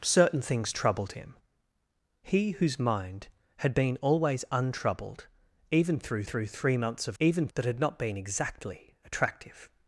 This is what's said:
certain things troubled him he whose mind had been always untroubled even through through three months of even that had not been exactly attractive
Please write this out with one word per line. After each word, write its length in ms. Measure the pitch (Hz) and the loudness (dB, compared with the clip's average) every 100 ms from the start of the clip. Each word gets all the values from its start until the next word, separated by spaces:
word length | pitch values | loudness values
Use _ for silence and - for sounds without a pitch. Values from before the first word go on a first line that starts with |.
certain 380 | - - 175 143 | 4 6 6 4
things 300 | - 123 104 | -2 -2 -2
troubled 420 | - 113 98 98 | 0 0 0 -6
him 220 | 101 - - _ _ _ _ _ _ _ _ | -8 -14 -20 _ _ _ _ _ _ _ _
he 280 | - 190 208 | 0 0 0
whose 280 | - 165 131 | 0 0 2
mind 500 | 123 104 92 98 - _ _ - | 0 0 -4 -12 -16 _ _ -2
had 160 | 143 | 0
been 240 | 127 131 127 | 2 2 0
always 420 | 139 160 156 131 - | 2 4 2 -2 -2
untroubled 760 | 131 131 127 113 92 104 - - _ _ _ _ | 0 0 0 -2 -2 -8 -12 -18 _ _ _ _
even 280 | 160 170 156 | 2 2 0
through 240 | - 113 | -2 -4
through 240 | 104 120 | -2 -4
three 320 | 107 - 139 127 | -4 -2 0 2
months 300 | 117 117 - | 0 -4 -8
of 120 | 104 | 2
even 280 | 160 175 147 | 2 2 -2
that 100 | - | 0
had 160 | 120 120 | -2 0
not 180 | 147 - | -2 -2
been 180 | 117 98 | -4 -4
exactly 760 | 98 - 147 - 101 90 - _ | -6 -4 -4 -6 -12 -12 -18 _
attractive 680 | - - 131 - - - - _ | -10 -2 -2 -2 -20 -20 -20 _